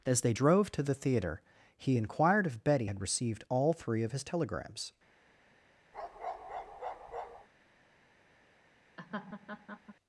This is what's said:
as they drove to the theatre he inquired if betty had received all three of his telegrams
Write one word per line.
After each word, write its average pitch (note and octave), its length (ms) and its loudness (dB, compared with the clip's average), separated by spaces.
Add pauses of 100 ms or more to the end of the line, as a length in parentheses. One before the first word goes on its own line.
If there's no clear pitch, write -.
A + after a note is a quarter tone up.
as B2+ 160 4
they A#2+ 120 4
drove E3 400 6
to D3 120 -2
the C#3 120 0
theatre G#2+ 480 0 (340)
he C3 200 2
inquired F3 480 4
if A#2+ 200 -4
betty C3+ 240 4
had G2 160 -4
received G#2+ 480 -2
all C#3 260 2
three A2+ 300 -2
of A2 80 -2
his C3+ 120 -6
telegrams A2 720 -6 (4000)